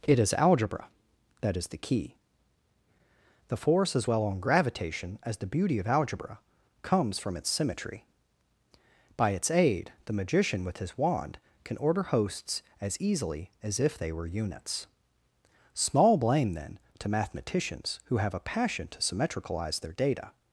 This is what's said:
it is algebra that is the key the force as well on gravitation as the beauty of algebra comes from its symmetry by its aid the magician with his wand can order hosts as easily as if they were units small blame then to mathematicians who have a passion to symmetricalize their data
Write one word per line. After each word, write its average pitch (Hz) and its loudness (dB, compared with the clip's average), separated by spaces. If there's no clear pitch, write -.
it 143 6
is 107 4
algebra 139 4
that 101 0
is 90 -4
the - -12
key - -2
the 113 0
force 175 2
as 123 2
well 113 2
on 98 -2
gravitation 110 0
as 120 -6
the 101 -6
beauty 151 0
of 92 -2
algebra 120 -2
comes 139 2
from 95 -4
its 85 -6
symmetry - -4
by 110 4
its 95 -2
aid 156 2
the 113 -6
magician 101 0
with 90 -6
his 92 -8
wand 135 -2
can - -6
order 170 0
hosts - -2
as 101 -6
easily 95 -2
as 107 -4
if 147 0
they 80 -4
were 82 -6
units 98 -6
small 196 6
blame 123 2
then 82 -8
to - -4
mathematicians - -4
who 123 0
have 101 0
a 92 -6
passion - -4
to - -16
symmetricalize 87 -4
their 80 -10
data 131 -2